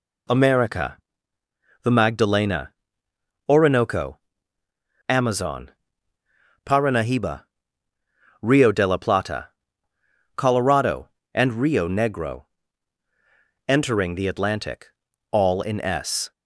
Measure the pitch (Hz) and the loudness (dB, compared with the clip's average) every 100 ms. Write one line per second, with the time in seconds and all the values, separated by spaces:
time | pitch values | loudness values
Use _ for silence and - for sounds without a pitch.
0 | _ _ - 123 135 127 113 90 67 - | _ _ -2 2 4 2 0 -2 -6 -8
1 | _ _ _ _ _ _ _ _ 120 120 | _ _ _ _ _ _ _ _ 0 2
2 | 110 110 104 104 104 85 67 _ _ _ | 2 2 0 2 0 -4 -6 _ _ _
3 | _ _ _ _ - 151 156 127 117 92 | _ _ _ _ 2 4 4 2 0 -4
4 | 69 - _ _ _ _ _ _ _ _ | -6 -12 _ _ _ _ _ _ _ _
5 | - 127 120 92 87 65 64 _ _ _ | -2 0 0 -2 -6 -8 -14 _ _ _
6 | _ _ _ _ _ _ - 139 143 123 | _ _ _ _ _ _ 0 0 2 0
7 | 110 127 98 67 _ _ _ _ _ _ | 0 -2 -4 -8 _ _ _ _ _ _
8 | _ _ _ _ 107 139 120 101 95 90 | _ _ _ _ 2 6 6 4 0 0
9 | - 95 - 65 - _ _ _ _ _ | 0 0 0 -10 -12 _ _ _ _ _
10 | _ _ _ - 131 123 127 143 127 67 | _ _ _ -2 0 2 4 2 2 -4
11 | - _ _ - 127 113 147 127 87 95 | -12 _ _ -2 -2 0 -2 0 -2 -2
12 | 113 92 76 64 _ _ _ _ _ _ | -4 -4 -10 -10 _ _ _ _ _ _
13 | _ _ _ _ _ _ - 139 143 107 | _ _ _ _ _ _ -2 -2 0 -2
14 | 90 87 95 90 98 107 - 60 - _ | -2 -4 -6 -2 -4 -4 -6 -12 -18 _
15 | _ _ _ 107 95 92 110 107 95 80 | _ _ _ 0 0 0 -4 -6 -4 -6
16 | - - - _ | -6 -8 -10 _